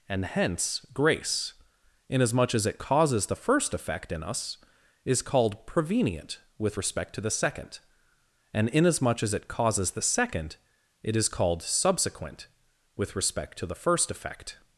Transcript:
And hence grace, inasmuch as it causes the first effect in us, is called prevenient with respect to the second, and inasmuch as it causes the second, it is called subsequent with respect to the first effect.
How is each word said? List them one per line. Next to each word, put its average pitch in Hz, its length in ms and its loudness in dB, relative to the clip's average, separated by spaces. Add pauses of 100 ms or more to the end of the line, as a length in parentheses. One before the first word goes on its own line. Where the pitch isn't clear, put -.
And 95 180 -2
hence - 680 -2
grace, - 600 0 (560)
inasmuch 123 440 4
as 107 120 2
it 98 120 0
causes 135 500 2
the 95 80 -2
first - 380 2
effect - 380 -6
in 80 120 -4
us, - 340 -6 (480)
is 127 160 2
called 113 440 0
prevenient 160 760 -2 (160)
with 104 220 0
respect - 380 -4
to - 60 -6
the 107 100 -2
second, - 480 -4 (720)
and 110 160 2
inasmuch 156 540 4
as 104 100 0
it - 140 -4
causes 107 440 0
the 107 100 -8
second, 87 560 -2 (460)
it 110 120 -2
is 110 140 2
called 87 340 0
subsequent - 840 -2 (500)
with - 180 -2
respect - 420 -4
to - 80 -6
the 87 100 -6
first - 360 0
effect. - 480 -10 (180)